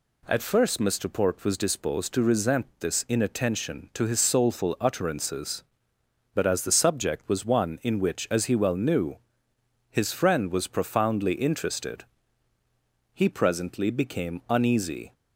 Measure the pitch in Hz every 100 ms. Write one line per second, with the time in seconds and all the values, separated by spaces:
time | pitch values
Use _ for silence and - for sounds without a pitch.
0 | _ _ - 117 - 208 247 - 101 -
1 | 95 - 98 - 104 98 98 - 78 73
2 | - 127 117 113 107 135 - _ 85 -
3 | - 120 101 - 120 107 - 71 85 -
4 | 113 117 - 131 120 - 92 80 127 -
5 | 87 73 - 69 76 - _ _ _ _
6 | _ _ _ - 95 92 95 - 165 147
7 | 92 78 - 98 107 123 87 80 120 110
8 | 92 - - 113 110 120 101 90 123 165
9 | 78 65 _ _ _ _ _ _ _ -
10 | 104 - 180 165 95 90 - - 92 113
11 | 110 107 95 92 143 160 80 - 62 58
12 | - _ _ _ _ _ _ _ _ _
13 | _ - 190 - 95 87 90 - 101 120
14 | 135 - 85 87 - 120 120 120 87 64
15 | 57 _ _